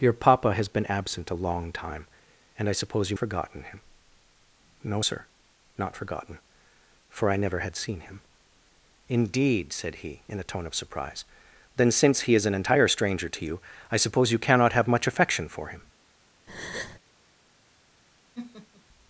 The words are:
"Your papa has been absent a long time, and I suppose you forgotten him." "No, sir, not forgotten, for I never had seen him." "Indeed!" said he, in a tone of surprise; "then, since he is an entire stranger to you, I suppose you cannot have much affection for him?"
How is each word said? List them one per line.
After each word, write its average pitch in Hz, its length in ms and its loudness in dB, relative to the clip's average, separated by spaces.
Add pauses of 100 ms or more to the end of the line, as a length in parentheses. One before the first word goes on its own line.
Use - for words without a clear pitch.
"Your 120 120 4
papa 123 420 6
has 101 120 0
been 104 200 -2
absent 98 420 -4
a 90 160 -4
long 87 260 -4
time, 76 360 -10 (500)
and 107 100 -2
I 104 40 0
suppose 101 400 -2
you 101 60 -4
forgotten 95 500 -6
him." - 160 -16 (1040)
"No, 104 180 -2
sir, - 280 -4 (500)
not 95 180 -4
forgotten, - 440 -10 (720)
for - 180 0
I 98 80 2
never 92 220 -2
had 95 180 -6
seen 95 240 -8
him." 95 220 -18 (840)
"Indeed!" 117 680 0
said 80 220 -6
he, 73 300 -12
in 104 120 -8
a 90 120 -10
tone 90 140 -6
of 80 100 -8
surprise; - 520 -8 (480)
"then, 120 160 6
since 139 300 4
he 123 120 2
is 107 140 6
an 101 80 2
entire 110 340 4
stranger 95 400 0
to - 160 -8
you, 82 160 -6 (300)
I 113 80 2
suppose 120 340 2
you 117 60 2
cannot 123 340 4
have 117 140 4
much 120 200 2
affection 120 420 0
for 80 200 -10
him?" - 140 -14 (3250)